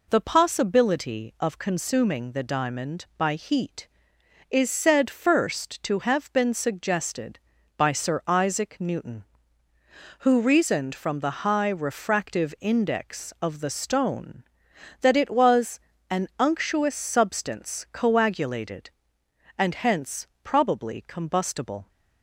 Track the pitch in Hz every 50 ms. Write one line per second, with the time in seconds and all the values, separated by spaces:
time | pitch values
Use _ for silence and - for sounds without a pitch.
0 | _ _ 226 220 _ - - 320 339 339 - - 262 190 175 254 247 214 175 147
1 | - 127 113 110 110 120 _ _ - 160 - _ - 208 185 175 - - 262 254
2 | 254 208 156 120 120 123 120 139 127 120 139 131 127 123 123 123 127 139 160 175
3 | - _ _ - 160 156 151 160 - - 294 269 185 - _ - - _ _ _
4 | _ _ _ _ _ _ _ _ _ _ - 262 262 240 - - - 330 302 285
5 | 254 - - - - 349 339 254 - 180 - - - _ - - - - 202 190
6 | - 233 262 302 - - _ 262 247 240 233 - - 240 202 175 - 196 180 170
7 | - - - - 110 117 - - _ _ _ _ _ _ _ - 151 151 139 -
8 | - - 160 - _ - 175 180 185 196 180 - 214 _ - _ 180 175 175 165
9 | - 123 117 110 101 _ _ _ _ _ _ _ _ _ _ _ _ _ - -
10 | - - - _ - 262 262 240 220 254 277 302 233 - 196 147 135 131 - -
11 | - 165 147 147 139 143 139 - - 208 208 208 202 202 196 165 151 143 - -
12 | - - 214 208 190 - - 185 165 147 - _ - 202 226 233 214 156 131 92
13 | - _ - - - - - _ - 165 151 147 151 143 - - - - 247 269
14 | 269 202 131 117 - - - - - _ _ _ _ _ _ - - - - _
15 | - 262 247 285 277 - - 240 254 247 247 240 233 - - - _ _ _ _
16 | _ _ 185 185 190 - _ - 254 294 320 - - - - 311 294 294 - -
17 | - - - 247 226 196 - - - - 113 107 - - - - - _ - -
18 | - 233 226 226 220 220 190 - 151 127 123 117 110 - 98 95 _ - _ _
19 | _ _ _ _ _ _ _ _ _ - _ - 190 180 160 - - 240 208 160
20 | 135 - - - - _ _ _ _ - - 277 269 220 151 107 117 110 - 113
21 | _ - - 170 170 156 - 180 180 - - - 127 - 101 101 101 _ _ _
22 | _ _ _ _